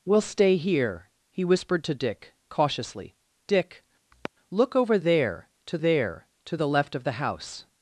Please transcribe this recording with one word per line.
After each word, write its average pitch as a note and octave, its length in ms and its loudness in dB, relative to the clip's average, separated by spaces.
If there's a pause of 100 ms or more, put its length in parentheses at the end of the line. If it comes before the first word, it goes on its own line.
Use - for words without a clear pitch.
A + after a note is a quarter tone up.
"We'll G#3 220 2
stay F#3+ 320 4
here," C3+ 540 -2 (180)
he F#3 160 -4
whispered F3+ 380 0
to D#3+ 100 -4
Dick, A#2+ 400 -6 (160)
cautiously. B2+ 680 -4 (280)
"Dick, - 400 0 (640)
look A#3+ 240 0
over A#3 240 2
there D3+ 520 0 (160)
to F3 120 -8
there D3 540 0 (160)
to E3+ 120 -8
the D3+ 120 0
left C#3+ 260 0
of C3 80 -6
the B2 160 -4
house. A2+ 480 -8 (160)